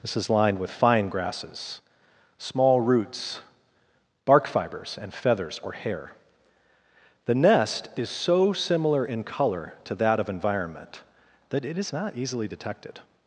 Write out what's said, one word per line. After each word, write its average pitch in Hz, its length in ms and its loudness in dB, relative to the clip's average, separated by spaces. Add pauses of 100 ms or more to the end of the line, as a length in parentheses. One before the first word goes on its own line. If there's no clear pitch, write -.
This - 160 -6
is 104 120 -4
lined 107 300 4
with 92 120 -6
fine 113 380 4
grasses, 90 720 -8 (560)
small 131 440 2
roots, 113 600 0 (840)
bark 143 220 6
fibers - 520 -6
and 98 140 -12
feathers 95 500 0
or 98 100 -10
hair. 82 400 -8 (1120)
The 120 100 2
nest 147 600 4
is 120 140 -4
so 185 420 2
similar 156 540 0
in 113 200 -4
color 92 500 -2 (100)
to - 120 -6
that 110 240 2
of 104 100 -2
environment 90 720 -4 (480)
that 139 160 -4
it 160 120 -6
is 196 140 -6
not 180 240 -6
easily 120 320 -4
detected. - 540 -10 (280)